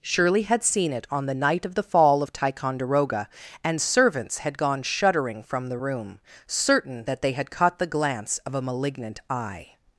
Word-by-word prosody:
Shirley 180 +4 +3
had 230 +2 +1
seen 190 -9 +3
it 120 - -6
on 140 -1 -2
the 135 - -2
night 145 +8 +1
of 185 -3 -8
the 210 - 0
fall 150 -6 +6
of 145 -1 -4
Ticonderoga, 130 -4 -1 0.3
and 160 -1 -1
servants 250 - +3
had 150 -2 -5
gone 140 -3 -1
shuddering 135 - +1
from 130 +2 -5
the 125 -1 -6
room, 120 -6 -6 0.3
certain 130 - +1
that 130 +2 -5
they 140 - +1
had 135 +1 -5
caught 175 +1 +2
the 180 - 0
glance 145 -9 -1
of 140 - -10
a 135 - -1
malignant 125 -4 -6
eye. 110 -10 -7
140 Hz, 185 wpm, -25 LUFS, 125-165 Hz, 0.3 s, fall